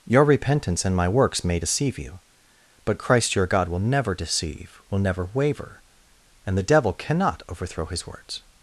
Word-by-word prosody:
Your 135 Hz, +6 st, +6 dB
repentance 140 Hz, -, +2 dB
and 95 Hz, -1 st, 0 dB
my 90 Hz, -1 st, +2 dB
works 90 Hz, -, +2 dB
may 85 Hz, -1 st, -1 dB
deceive 120 Hz, +9 st, 0 dB
you, 95 Hz, -, -13 dB, 0.6 s
but -, -, -1 dB
Christ 120 Hz, -2 st, +3 dB
your 95 Hz, -2 st, +2 dB
God 90 Hz, -3 st, +1 dB
will 85 Hz, +1 st, -4 dB
never 115 Hz, -2 st, 0 dB
deceive, -, -, -4 dB
will 100 Hz, -, -3 dB
never 90 Hz, -2 st, -1 dB
waver; 140 Hz, +1 st, -3 dB, 0.6 s
and 95 Hz, -, -2 dB
the 95 Hz, -, +1 dB
devil 155 Hz, +10 st, +4 dB
cannot 170 Hz, +6 st, -1 dB
overthrow -, -, -8 dB
his -, -, -7 dB
words." -, -, -11 dB
100 Hz, 175 wpm, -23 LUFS, 90-140 Hz, 0.6 s, Your